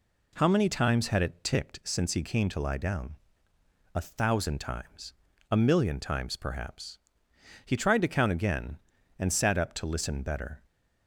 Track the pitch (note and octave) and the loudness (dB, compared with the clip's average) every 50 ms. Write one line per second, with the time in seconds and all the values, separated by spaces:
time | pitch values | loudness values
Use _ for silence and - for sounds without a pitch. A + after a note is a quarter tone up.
0 | _ _ _ _ _ _ _ - D3 E3+ F#3+ G#3 G#3 F3+ - - B2 A#2 A#2 A#2 | _ _ _ _ _ _ _ 2 4 4 6 4 4 2 2 2 2 4 4 2
1 | A2+ - A2 F#2+ F2 E2 - _ _ - - B2 - - - - _ - - - | 2 2 2 2 2 0 -2 _ _ 0 0 0 -2 -4 -16 -12 _ -6 -2 -2
2 | F2+ E2+ - F#2 D#2+ - - A#2 G#2 F#2 - D#2+ C#2+ C#2 C#2 C2+ E2 F2+ G2+ D#2+ | -2 0 0 -4 -4 0 0 0 0 0 0 -2 -2 -2 -2 -2 -2 -2 -2 -4
3 | B1 C2 C#2+ - _ _ _ _ _ _ _ _ _ _ _ _ _ _ _ F2 | -6 -8 -12 -16 _ _ _ _ _ _ _ _ _ _ _ _ _ _ _ -6
4 | - - _ - A2+ A2+ A2+ G#2+ G2 E2 D2 C#2+ - - A#1+ A#1 - - - - | -6 -6 _ -2 0 2 2 0 0 -2 -4 -4 -6 -8 -8 -8 -10 -14 -18 -18
5 | - - _ _ _ _ _ _ _ _ G#2+ G#2+ A2+ B2 E3 F3+ C3 F2 C#2+ C2+ | -18 -18 _ _ _ _ _ _ _ _ 2 4 6 6 4 4 4 0 -2 -4
6 | - - C#2+ C2 B1+ C2 - - - C2+ C2 C2 A#1+ B1 - - - - - _ | -4 -4 -4 -4 -4 -8 -10 -8 -8 -8 -6 -6 -10 -10 -12 -16 -18 -18 -18 _
7 | _ _ _ _ _ _ _ _ _ - - - _ - C3 - - G3 A3 A#3 | _ _ _ _ _ _ _ _ _ -20 -20 -20 _ -4 -4 0 2 2 2 2
8 | F3 - - D#3 B2 G#2+ F2+ E2 G2+ G#2 D#2+ B1+ A#1 - - - _ _ _ _ | 2 0 2 2 2 2 2 0 0 0 0 -2 -4 -8 -12 -14 _ _ _ _
9 | _ _ _ - F#2+ F#2 - - - G#2 G2 F2 E2 - - - - E2 D#2+ E2 | _ _ _ -2 -2 0 0 2 2 2 2 2 -2 -2 -4 -8 -4 -4 -4 -2
10 | - - D2 C#2 C2+ - D2+ C2+ B1 C2 D2 - _ _ _ _ _ _ _ _ | -2 -4 -4 -4 -4 -4 -4 -6 -6 -10 -12 -16 _ _ _ _ _ _ _ _
11 | _ | _